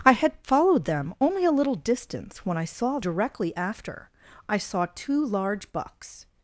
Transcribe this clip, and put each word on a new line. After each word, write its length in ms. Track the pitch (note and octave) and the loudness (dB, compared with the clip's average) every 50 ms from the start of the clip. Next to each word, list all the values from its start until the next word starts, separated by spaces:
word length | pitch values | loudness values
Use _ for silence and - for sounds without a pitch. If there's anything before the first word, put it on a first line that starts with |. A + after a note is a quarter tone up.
| - | 8
I 100 | C4 B3+ | 6 6
had 200 | - D#4 D#4 - - | 6 2 0 0 -2
followed 440 | _ - C4+ C#4 E4 F#4+ F4+ A3+ D3 | _ 2 4 4 6 6 4 4 2
them 280 | - D#3 C#3+ C#3 D3+ - _ | 0 -2 -2 -2 -6 -2 _
only 240 | C4+ D#4+ G4 G4 F4+ | 0 0 2 2 2
a 60 | E4+ | 2
little 240 | D4+ C4+ C#4+ C#4 B3 | 4 4 2 0 -2
distance 720 | D#3+ - A3 B3 - - _ - - - - - - - | -2 0 0 0 0 -2 _ -10 -10 -10 -12 -18 -10 -6
when 120 | F#3 F3 | -4 -4
I 80 | E3 D#3+ | -4 -4
saw 340 | - - - A#3 B3 C#4+ C#4 | -6 -4 -4 -4 -2 -2 -2
directly 540 | F#3+ F3+ E3 F3 G#3+ C4 - - G3+ E3 - | -4 -4 -2 -2 -2 -2 -2 -4 -4 -4 -4
after 540 | F3 F3+ F#3+ A3+ - - F3 - - - _ _ _ - - - - _ | -4 -6 -6 -6 -8 -12 -12 -12 -14 -18 _ _ _ -20 -20 -20 -18 _
I 100 | - G#3+ | -4 -4
saw 300 | G3+ - - - F#3 F3 F3 _ | -4 -2 -4 -2 -2 -2 -2 _
two 320 | - - - C#4 D4 D4+ | -12 -4 -2 0 0 0
large 460 | B3 G3+ G3 F#3+ G3 G#3 G3 - _ | 0 -2 -2 0 -2 -4 -4 -8 _
bucks. 540 | - D#3+ - - _ _ - - - - - _ _ _ | -8 -8 -8 -8 _ _ -20 -20 -20 -20 -20 _ _ _